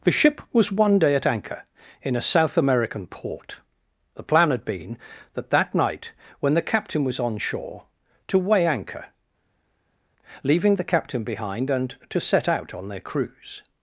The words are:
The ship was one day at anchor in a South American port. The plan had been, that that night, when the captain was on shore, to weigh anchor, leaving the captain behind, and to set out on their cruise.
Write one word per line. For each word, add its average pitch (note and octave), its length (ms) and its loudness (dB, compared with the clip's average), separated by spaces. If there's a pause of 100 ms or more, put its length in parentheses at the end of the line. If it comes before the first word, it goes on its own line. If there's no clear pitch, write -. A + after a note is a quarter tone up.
The - 80 4
ship D4 300 2 (100)
was A#3 200 4
one G3+ 260 4
day D3+ 160 4
at C#3+ 140 2
anchor - 380 -2 (360)
in B2+ 140 -2
a A#2+ 60 0
South - 360 2
American B2 480 2
port. - 520 -10 (580)
The - 80 -12
plan D#3+ 260 4
had B2 160 -2
been, F#2+ 320 -6 (380)
that - 160 -6
that F3+ 240 2
night, A#2+ 360 0 (280)
when D3 160 2
the E3 80 2
captain F3+ 400 -2
was B2+ 160 -2
on A#2 180 -2
shore, - 480 -8 (420)
to F#3+ 120 2
weigh F#3 260 2
anchor, B2+ 420 -4 (1400)
leaving F3 340 2
the F3+ 140 -4
captain C3+ 360 -2
behind, A2 440 -4
and C3 280 -2 (120)
to - 120 -2
set - 260 0
out C#3 260 -4
on F#2 140 -10
their G2+ 140 -10
cruise. - 640 -8 (200)